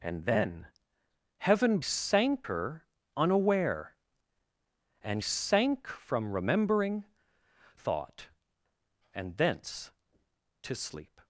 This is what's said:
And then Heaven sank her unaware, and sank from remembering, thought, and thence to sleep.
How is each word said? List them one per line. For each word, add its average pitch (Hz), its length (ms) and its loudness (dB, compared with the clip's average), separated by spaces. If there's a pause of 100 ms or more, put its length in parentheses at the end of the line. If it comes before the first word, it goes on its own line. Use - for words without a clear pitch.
And 85 240 -6
then 101 420 0 (680)
Heaven 214 420 4
sank - 680 0
her 104 440 -4 (300)
unaware, 180 800 2 (1040)
and 104 200 -2
sank 254 680 0
from 110 460 -4
remembering, 202 720 0 (680)
thought, - 540 -6 (840)
and 92 240 -8
thence - 540 -2 (720)
to 127 140 -6
sleep. - 540 -12